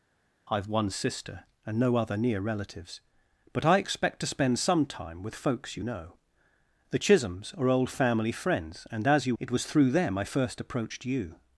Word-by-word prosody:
"I've 105 -2 -1
one 110 -2 0
sister - - -5 0.2
and 110 0 -4
no 125 0 +4
other 110 -3 0
near 110 -2 0
relatives, 105 -1 -7 0.5
but - - -2
I - - +9
expect - - -1
to - - -2
spend 125 -4 +1
some 170 -7 +3
time 85 - -11
with 110 +2 -9
folks - - -3
you - - -7
know. - - -8 0.7
The - - +1
Chisholms 105 - +3
are 130 -2 +1
old 130 -1 +3
family 115 -4 +1
friends 85 -6 -3
and, 110 +3 -3
as 145 -2 +5
you 125 -2 +1
it 130 -1 -8
was 125 - 0
through 145 -5 +5
them 150 - +2
I 100 - -1
first 130 +1 -2
approached 120 0 -6
you." 120 -11 -4
115 Hz, 185 wpm, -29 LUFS, 105-130 Hz, 0.7 s, I